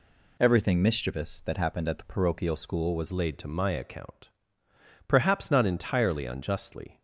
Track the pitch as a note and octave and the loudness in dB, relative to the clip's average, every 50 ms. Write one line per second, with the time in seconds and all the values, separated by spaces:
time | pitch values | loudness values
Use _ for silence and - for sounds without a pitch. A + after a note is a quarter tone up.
0 | _ _ _ _ _ _ _ _ B2 A#2+ A#2+ A2 - G#2 F2+ F2 F#2+ A2 - - | _ _ _ _ _ _ _ _ 4 6 6 6 4 4 4 4 4 4 2 2
1 | - F#2+ F2+ D#2 D2+ - - - - - D#2+ F#2 F2 D#2+ - F2+ D#2+ E2 D#2 - | -2 -2 -4 -4 -4 -4 -6 -6 -4 -4 -2 -2 -2 -2 -2 -2 -2 -2 -4 -4
2 | - - - G2+ F#2 F2 E2 - F2+ E2 D#2+ - - - - E2+ D#2+ F2 F2 E2 | -8 -8 -2 0 0 0 0 0 -2 -2 -2 -2 -4 -4 -2 -2 0 0 -2 -2
3 | E2 - F#2 F2+ F2 D#2+ D2 - - D2 D#2 F2 F#2+ G2 F2 C2+ A#1+ - - - | -4 -4 -2 -2 -2 -2 -4 -6 -10 -6 -4 -2 -2 -2 -2 -4 -6 -10 -12 -14
4 | G1+ G1+ _ _ - _ _ _ _ _ _ _ _ _ _ _ _ - - _ | -14 -14 _ _ -20 _ _ _ _ _ _ _ _ _ _ _ _ -20 -20 _
5 | _ - - C3 A2+ F#3+ G3 - - - D3+ C3 A2 G2 F2+ E2+ - - - B2+ | _ 2 2 4 4 4 0 0 0 2 2 4 4 2 0 -2 -4 -4 0 2
6 | A#2 F#2+ D#2+ D2 C2+ A#1+ B1 C2+ C#2 - G2 F#2+ - - - - G1+ - - _ | 2 2 0 -2 -4 -6 -8 -8 -4 -4 -4 -4 -4 -10 -10 -12 -14 -14 -16 _